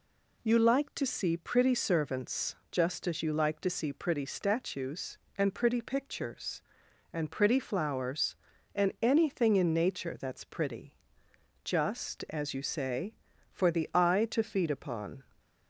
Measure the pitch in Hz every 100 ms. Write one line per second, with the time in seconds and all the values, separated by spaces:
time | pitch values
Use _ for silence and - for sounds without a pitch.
0 | _ _ _ _ 214 226 226 254 294 -
1 | 277 - 175 165 - 247 254 247 - 170
2 | 147 131 123 - - - _ - 165 -
3 | 185 160 156 151 156 156 - - 147 -
4 | - 147 139 - 196 233 - 139 131 165
5 | - - _ - 202 190 240 240 - 269
6 | - - 123 - - - _ _ _ _
7 | _ 170 156 - 208 254 - 196 151 135
8 | 127 135 - - _ _ _ - 202 -
9 | 233 285 320 - 226 196 175 160 175 -
10 | - 127 135 - - - 143 117 143 _
11 | _ _ _ _ _ _ - 170 156 240
12 | - - - 156 147 135 - - 135 127
13 | 196 _ _ _ _ - 180 165 160 180
14 | 175 190 226 - 214 196 160 143 151 113
15 | 101 131 - _ _ _